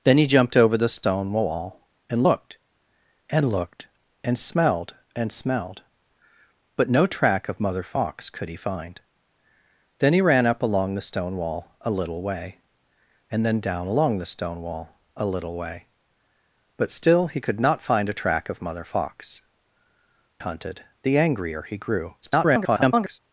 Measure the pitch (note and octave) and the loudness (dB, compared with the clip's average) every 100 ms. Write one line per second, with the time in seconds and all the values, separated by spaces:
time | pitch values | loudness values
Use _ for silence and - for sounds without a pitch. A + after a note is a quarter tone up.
0 | - C#3 D3 C3+ A#2+ B2+ A2+ A2 A2+ - | 6 6 6 6 6 6 6 4 0 0
1 | G2+ F#2+ G2 G#2+ F#2+ E2 F2+ - _ _ | 0 0 -2 -2 -2 -4 -8 -12 _ _
2 | _ A#2 E3 - _ - _ _ _ _ | _ 0 2 0 _ -20 _ _ _ _
3 | _ _ _ D#3 C#3 G2 F2 - - _ | _ _ _ 0 0 0 -4 -10 -20 _
4 | _ _ - A#2+ - E3+ D#3+ F2 E2+ - | _ _ -2 0 0 2 2 0 -6 -16
5 | _ - A2 - C3+ B2+ F#2 G2 _ _ | _ -6 -4 -2 -2 -4 -6 -14 _ _
6 | _ _ _ _ _ _ _ - C3 B2+ | _ _ _ _ _ _ _ -2 2 4
7 | F#3 - B2+ F#2+ - F#2+ G2+ F#2 F2+ C#3 | 4 2 2 2 -2 -4 -2 -2 -4 -2
8 | F2+ - - - E2 E2+ G#2 F#2 E2 F2 | -2 -4 -12 -8 -10 -6 -6 -6 -10 -16
9 | _ _ _ _ _ _ _ _ _ _ | _ _ _ _ _ _ _ _ _ _
10 | C#3 F3 F#3 C3 A#2+ A#2 A#2 G2+ F#2+ G2 | 4 4 4 4 4 2 2 2 0 -2
11 | - G2+ F2+ F#2+ E2 D#2+ - _ A#2 F#2+ | -4 -4 -4 -4 -4 -6 -10 _ -4 -2
12 | E2+ E2+ F#2+ F#2 F2+ - _ _ _ _ | -4 -4 -6 -6 -10 -16 _ _ _ _
13 | _ _ _ A2+ A2+ A2 G2 F2 F2+ A#2 | _ _ _ -2 0 0 -2 -4 -2 0
14 | D#3 G2+ F2 - E2+ E2+ E2+ E2 D#2 _ | 0 -2 -6 -6 -6 -6 -8 -10 -12 _
15 | _ - G#2 F#2 E2+ E2+ E2 F2 _ _ | _ -6 -4 -4 -6 -8 -8 -12 _ _
16 | _ _ _ _ _ _ _ - - - | _ _ _ _ _ _ _ -4 -2 2
17 | E3 E3+ F3 D3 - G#2+ C3 D3 - A2+ | 4 4 2 -4 -4 0 0 0 0 0
18 | G2+ G2+ F#2+ E2 - - F2 E2+ F2 - | 0 -2 -2 -2 -4 -8 -8 -10 -6 -4
19 | D#2 - - - _ _ _ _ _ _ | -4 -8 -12 -12 _ _ _ _ _ _
20 | _ _ _ _ F#2+ E2 E2+ - - _ | _ _ _ _ -10 -8 -10 -12 -18 _
21 | C3+ C#3 E3 A2+ F2 D#2 - G#2 - G2+ | 0 2 2 0 -4 -8 -8 -10 -4 -4
22 | E2 - - D3 D#3+ C#3+ F#3 G#2+ C3 A#3 | -4 -12 -2 0 2 2 2 2 4 2
23 | G3 - _ | -2 -10 _